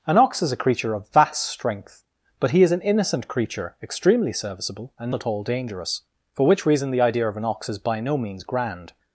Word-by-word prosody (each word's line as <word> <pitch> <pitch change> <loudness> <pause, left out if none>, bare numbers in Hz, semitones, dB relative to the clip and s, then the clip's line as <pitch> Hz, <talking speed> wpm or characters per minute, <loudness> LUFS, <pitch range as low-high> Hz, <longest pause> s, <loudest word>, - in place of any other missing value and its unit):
An 155 - +4
ox 255 -5 +6
is 170 -6 +1
a 125 - -3
creature 115 -3 0
of 105 0 -10
vast 150 0 +5
strength; 105 -5 -6 0.4
but - - +1
he 185 +2 +7
is 175 - +6
an 175 +1 +1
innocent 205 - +1
creature, 115 -3 -4
extremely 210 +4 +2
serviceable, 105 +4 -6
and 120 +2 -4
at 130 - -4
all 105 -2 -3
dangerous; 120 -4 -4 0.3
for 135 - +1
which 195 +2 +4
reason 140 -3 +2
the 125 -1 +1
idea 120 -1 +2
of 105 - -5
an 105 - -7
ox 110 -1 -4
is 110 -3 -5
by 110 +2 -3
no 140 +6 -1
means 100 -8 -6
grand. 110 -9 -5
120 Hz, 215 wpm, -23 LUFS, 110-150 Hz, 0.4 s, he